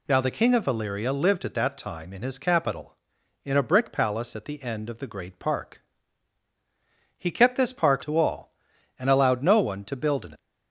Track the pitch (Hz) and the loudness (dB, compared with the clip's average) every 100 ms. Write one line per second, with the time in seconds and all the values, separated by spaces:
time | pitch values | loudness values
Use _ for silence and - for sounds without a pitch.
0 | - 135 131 - 247 247 180 113 107 101 | 2 2 2 2 2 2 0 -2 -2 -2
1 | 117 139 175 190 107 - 127 - 104 82 | -2 0 0 0 -2 -2 -2 -2 -8 -8
2 | 82 95 123 - - 175 - 85 - _ | -10 -8 -8 -4 0 0 0 -6 -10 _
3 | _ _ _ _ 143 139 123 185 233 - | _ _ _ _ 0 0 4 2 2 0
4 | 113 107 120 110 - 147 127 107 107 110 | 0 0 -6 -8 -10 -8 -6 -6 -6 -8
5 | 120 101 90 - 156 131 - - _ _ | -8 -8 -10 -6 -4 -4 -6 -20 _ _
6 | _ _ _ _ _ _ _ _ _ _ | _ _ _ _ _ _ _ _ _ _
7 | _ _ 180 - 247 247 254 - 151 135 | _ _ -8 4 4 4 -2 2 2 2
8 | - 156 143 - - _ _ _ _ _ | 0 0 0 -2 -12 _ _ _ _ _
9 | 127 135 131 123 147 220 123 98 101 127 | 2 4 4 2 4 4 2 -4 -6 -4
10 | 151 139 82 - _ _ _ | -2 -2 -6 -16 _ _ _